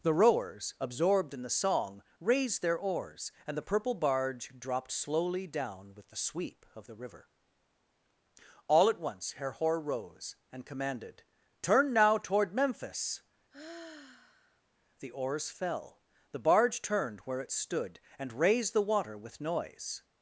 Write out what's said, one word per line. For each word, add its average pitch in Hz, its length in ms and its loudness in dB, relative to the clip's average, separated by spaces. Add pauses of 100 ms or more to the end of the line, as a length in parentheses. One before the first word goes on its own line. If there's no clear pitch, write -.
The 165 120 4
rowers, 123 640 4
absorbed 156 520 2
in 127 120 -8
the 123 60 -8
song, 117 520 0 (180)
raised 247 440 0
their 170 140 2
oars, 160 540 -4 (140)
and 147 100 -6
the - 120 -4
purple 214 260 0
barge 131 640 -2
dropped 127 320 -4
slowly 180 540 -2
down 107 480 -6
with 98 160 -18
the - 60 -20
sweep - 580 -6
of 110 140 -14
the 110 100 -14
river. 120 320 -14 (1400)
All 175 220 8
at 214 100 -2
once 113 340 -6
Herhor 160 480 -2
rose, 113 540 -6 (160)
and 127 140 -12
commanded, 131 580 -6 (380)
"Turn 262 300 4
now 220 260 6
toward 196 360 2
Memphis!" - 680 -4 (1800)
The 131 120 -12
oars 135 380 -4
fell; 160 520 -6 (300)
the 135 80 -6
barge 190 420 6
turned 139 400 -2
where 131 200 -4
it - 100 -8
stood, 110 480 -4 (180)
and 131 140 -6
raised 196 400 2
the 208 160 2
water 175 300 0
with 110 240 -12
noise. 151 600 -6 (180)